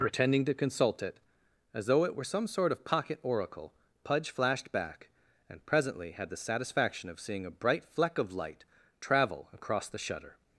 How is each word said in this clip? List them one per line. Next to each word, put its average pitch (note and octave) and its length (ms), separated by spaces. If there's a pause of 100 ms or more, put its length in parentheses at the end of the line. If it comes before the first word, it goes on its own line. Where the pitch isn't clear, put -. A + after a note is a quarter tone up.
Pretending C3 440
to C#3 100
consult B2+ 480
it, F#2 160 (560)
as A2 100
though C#3 200
it F3+ 100
were C#3 80
some G3+ 260
sort F3+ 240
of - 140
pocket D#3 360
oracle, G2 520 (280)
Pudge D3+ 280
flashed C3 420
back, E2 380 (400)
and - 160
presently C3 460
had F#2 180
the F2+ 80
satisfaction A#2 720
of E2 100
seeing G2 240
a F2+ 60
bright B2 340
fleck E3 340
of G#2 140
light E2 320 (380)
travel B2 500
across - 380
the - 80
shutter. - 400 (200)